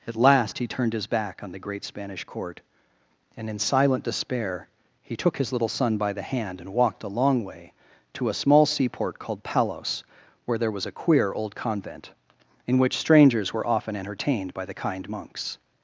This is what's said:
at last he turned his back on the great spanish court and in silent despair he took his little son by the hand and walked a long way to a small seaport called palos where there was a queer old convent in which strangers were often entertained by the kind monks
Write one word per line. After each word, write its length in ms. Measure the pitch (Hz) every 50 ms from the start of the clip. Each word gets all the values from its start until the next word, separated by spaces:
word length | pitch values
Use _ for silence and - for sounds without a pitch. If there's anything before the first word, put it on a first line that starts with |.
| _
at 80 | - 110
last 420 | 110 120 135 139 131 113 107 -
he 100 | - 123
turned 260 | 113 - - 123 113 110
his 140 | 110 101
back 360 | - - 110 107 98 90 - -
on 80 | 98
the 80 | 87 95
great 240 | 98 101 101 101 -
spanish 400 | - _ 104 101 98 98 90 -
court 380 | - - 113 95 87 85 - _ _ _ _ _ _ _ _ _ _ _ _ _ _ _
and 120 | - 113 110
in 100 | 104 101
silent 440 | - - 143 131 139 139 131 120 -
despair 640 | 120 107 - - - 127 120 110 95 92 85 - _ _ _ _ _ _ _ _
he 120 | - 117
took 220 | - - 180 -
his 140 | - 135 -
little 180 | 127 120 117 110
son 280 | - - 135 117 110
by 140 | 101 104 104 98
the 100 | 101 95
hand 360 | - 131 127 110 95 92 87
and 140 | 85 98 95
walked 300 | 117 123 113 - _ -
a 60 | 101
long 340 | 98 117 131 139 131 123 104
way 300 | 92 90 87 87 - _ _ _ _ _ _ _ _ -
to 160 | - 127 113
a 40 | 104
small 320 | - - 139 147 151 151
seaport 540 | - - - 135 120 - - 107 92 - -
called 240 | - - 107 101 _
palos 600 | - - 135 117 104 87 80 - - - - - _ - - - _ _ _ _
where 120 | - 120
there 140 | 110 117 113
was 140 | 104 98 -
a 60 | 104
queer 400 | - - - - 160 139 107 98
old 240 | 90 104 110 104 -
convent 560 | - - 123 107 101 90 87 76 76 - - - _ _ _ _ _ _ _ _ _ _
in 120 | - 127
which 200 | 127 131 123 -
strangers 560 | - - - 156 151 147 139 120 113 98 - -
were 140 | 113 -
often 280 | 117 117 110 - - 104
entertained 580 | 101 95 98 104 - - 147 135 107 95 92 -
by 120 | 95 95
the 80 | 92 95
kind 360 | - - 113 92 95 92
monks 500 | 98 107 101 85 - _ - - - - _ _ _ _ _